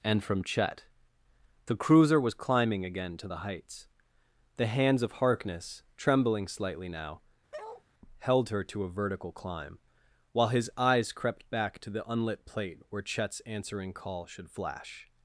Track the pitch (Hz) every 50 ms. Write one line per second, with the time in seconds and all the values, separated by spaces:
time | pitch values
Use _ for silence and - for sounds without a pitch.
0 | - 110 107 104 - - 101 95 90 - - 113 101 80 - - - - _ _
1 | _ _ _ _ _ _ _ _ - _ _ _ _ - 120 101 - - 156 160
2 | 156 147 156 147 127 117 - - - - 127 123 117 113 107 95 92 92 90 95
3 | 92 90 85 80 - 95 90 80 95 101 95 80 _ - - - - _ _ _
4 | _ _ _ _ _ _ _ _ _ _ _ - 120 110 110 135 135 135 135 127
5 | 120 107 - - 127 127 120 - - 101 87 82 - - - - _ _ _ -
6 | - 147 135 135 127 117 110 104 98 98 - - 101 92 90 85 92 90 85 78
7 | 78 76 78 - _ _ _ _ _ _ - 605 427 440 494 - _ _ _ _
8 | - - - - - 131 127 131 120 - 110 101 95 - - 104 98 92 87 101
9 | 101 98 95 92 - 87 - - - 92 87 80 71 73 87 - _ _ _ _
10 | _ _ _ _ _ _ _ 120 117 110 127 123 113 117 - - 127 127 127 123
11 | 113 - - - - 120 110 - - _ - 113 107 101 - - - 110 101 107
12 | - - 117 117 113 110 104 - _ - - 110 104 90 78 71 - _ 107 101
13 | 98 - - - 107 101 - - - 113 110 104 98 - 104 101 95 95 90 -
14 | - 98 92 87 87 - - - 90 - - - 92 78 65 - - - - -
15 | - _ _ _